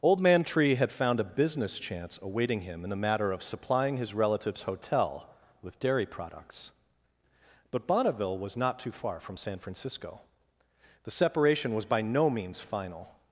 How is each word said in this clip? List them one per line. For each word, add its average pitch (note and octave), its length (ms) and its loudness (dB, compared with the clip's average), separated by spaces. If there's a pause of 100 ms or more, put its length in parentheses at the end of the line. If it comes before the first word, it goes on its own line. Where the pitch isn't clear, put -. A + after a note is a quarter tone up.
Old F#3 160 6
man F3+ 240 8
Tree D3 320 4
had B2 160 2
found B2 280 2
a G2 140 -2
business C#3+ 440 0
chance F2 460 -8
awaiting A2 380 0
him F2 220 -10
in F#2+ 60 -6
the G2+ 80 -4
matter G#2 380 0
of F#2 100 -6
supplying C3 540 -2
his A2+ 160 -6
relative's G#2+ 480 0
hotel F#2+ 760 -2 (260)
with - 200 -12
dairy C3 240 2
products. - 640 -14 (1000)
But B2 160 -4
Bonneville A#2 540 2
was G2+ 160 -6
not B2 240 -2
too A#2+ 140 -8
far F#2 260 -6
from F2+ 180 -12
San F#2+ 220 -8
Francisco; - 640 -12 (840)
the - 80 -12
separation D3 640 2
was G#2+ 100 0
by A2 180 2
no C#3 280 2
means F#2+ 300 -6
final. F#2 580 -8 (140)